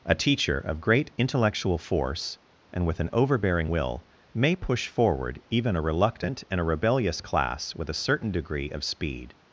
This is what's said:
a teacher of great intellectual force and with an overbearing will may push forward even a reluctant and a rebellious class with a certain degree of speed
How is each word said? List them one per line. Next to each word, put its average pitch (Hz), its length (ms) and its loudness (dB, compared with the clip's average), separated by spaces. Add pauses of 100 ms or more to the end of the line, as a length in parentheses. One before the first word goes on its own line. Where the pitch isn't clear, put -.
a 87 100 4
teacher 135 420 2
of 78 240 -4
great 120 360 2
intellectual 110 600 2
force 76 640 -2 (340)
and 90 140 0
with 80 120 0
an 85 140 -2
overbearing 98 580 2
will 69 360 -2 (280)
may 139 220 2
push - 320 -2
forward 71 540 0 (100)
even 117 240 2
a 82 60 2
reluctant 87 720 0
and 92 100 0
a 85 40 0
rebellious 90 560 0
class 67 540 -2
with 76 160 -6
a - 40 -4
certain 127 360 -2
degree 76 400 -4
of 76 140 -6
speed 62 500 -6 (180)